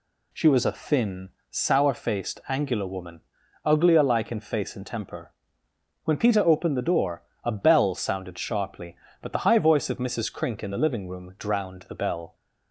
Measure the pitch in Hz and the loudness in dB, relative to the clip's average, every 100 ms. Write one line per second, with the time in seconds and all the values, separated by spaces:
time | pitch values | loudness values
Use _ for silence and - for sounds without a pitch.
0 | _ _ _ - 156 131 110 - - 143 | _ _ _ 0 4 4 2 -4 -2 0
1 | 104 92 92 _ _ - - 139 143 - | 0 -4 -12 _ _ -8 0 2 2 0
2 | - 101 - - - 135 143 110 95 95 | -2 -2 -4 -12 -6 -4 -2 -2 -2 -6
3 | 87 85 _ _ _ _ 156 151 175 160 | -8 -14 _ _ _ _ 0 4 6 4
4 | 143 117 110 110 - 110 98 - 95 113 | 4 0 -2 -6 -4 -4 -4 -8 -8 -6
5 | 98 85 82 _ _ _ _ _ _ _ | -6 -10 -14 _ _ _ _ _ _ _
6 | - 151 240 214 170 156 165 131 127 175 | -4 2 4 4 4 4 2 0 0 0
7 | 95 85 _ _ 120 107 156 156 101 90 | 0 -4 _ _ -4 2 4 4 4 0
8 | - 95 92 85 - 107 98 - 87 - | -4 -4 -6 -10 -4 -2 -4 -6 -14 -14
9 | _ _ - - 190 226 156 151 - 151 | _ _ -6 -2 2 4 4 4 0 -4
10 | 127 - 107 - 143 104 101 101 151 123 | -2 -2 -6 -4 -4 -4 -4 0 0 -2
11 | 92 92 92 95 104 101 95 92 - 107 | -6 -10 -12 -8 -2 -2 -2 -12 -14 -4
12 | 101 85 82 _ _ _ _ | -2 -4 -8 _ _ _ _